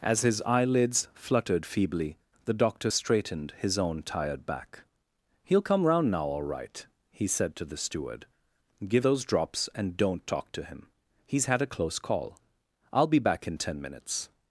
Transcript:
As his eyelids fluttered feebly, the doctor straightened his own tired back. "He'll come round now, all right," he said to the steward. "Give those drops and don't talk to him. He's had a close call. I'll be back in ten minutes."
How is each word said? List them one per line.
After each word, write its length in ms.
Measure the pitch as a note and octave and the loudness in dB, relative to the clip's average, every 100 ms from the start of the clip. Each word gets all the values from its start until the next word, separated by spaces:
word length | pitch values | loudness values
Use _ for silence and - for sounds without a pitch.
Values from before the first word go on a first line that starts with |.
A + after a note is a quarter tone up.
As 200 | A2 A2 | 2 4
his 200 | A#2+ A2 | 2 2
eyelids 680 | - B2 B2+ B2+ A#2+ B2 - | 2 2 4 4 4 0 -4
fluttered 500 | - - B2 - F2 | -12 0 0 2 -2
feebly, 540 | D#2+ - F#2+ E2+ D#2 - _ _ | 0 0 0 0 -2 -6 _ _
the 100 | - | -4
doctor 340 | G#2+ A#2 - A2+ | 2 2 2 -2
straightened 680 | - - A2 - E2 D2 - | -2 2 0 0 -8 -8 -4
his 200 | G2+ F#2+ | -2 0
own 240 | F2 D#2 | -2 -2
tired 440 | - F2 D2 C#2 - | -6 -4 -4 -4 -6
back. 360 | C#2 - - _ _ _ _ _ _ | -8 -10 -20 _ _ _ _ _ _
"He'll 180 | _ G3 | _ 0
come 240 | G3+ G3 | 4 2
round 240 | E3 E3 C#3 | 4 4 2
now, 160 | F2 | 0
all 200 | D2+ C#2+ | -2 -2
right," 420 | D2 C2+ A#1 - - _ _ | -4 -6 -8 -16 -20 _ _
he 160 | - G2+ | -4 -2
said 300 | - F2 - | 0 -2 -2
to 80 | |
the 120 | D#2 D2+ | -10 -6
steward. 500 | - E2 C2 A1+ - _ _ _ _ _ G2 | -6 -6 -6 -10 -16 _ _ _ _ _ 0
"Give 200 | A#2+ | 2
those 240 | C3 C3+ | 4 0
drops 440 | B2+ F2+ D#2+ - - | 2 0 0 -4 -6
and 220 | - G2 F2 | -4 -4 2
don't 300 | G2+ F2 - | 0 0 -4
talk 240 | D2 - | -6 -4
to 120 | - | -12
him. 240 | D2+ D2 - _ _ _ _ | -10 -14 -18 _ _ _ _
He's 180 | C#3 | -2
had 160 | C3 B2 | 2 2
a 60 | C#3 | 2
close 320 | - D#2+ - | 0 -2 -2
call. 400 | - F#2+ A#1 - _ _ _ _ _ | -2 -2 -4 -14 _ _ _ _ _
I'll 160 | C3 D#3 | 0 4
be 120 | D3+ | 4
back 280 | G#2+ E2+ - | 4 0 -4
in 120 | D#2+ | -6
ten 200 | - D2 | -6 -6
minutes." 520 | C2+ C2 - - - _ _ | -10 -12 -8 -8 -8 _ _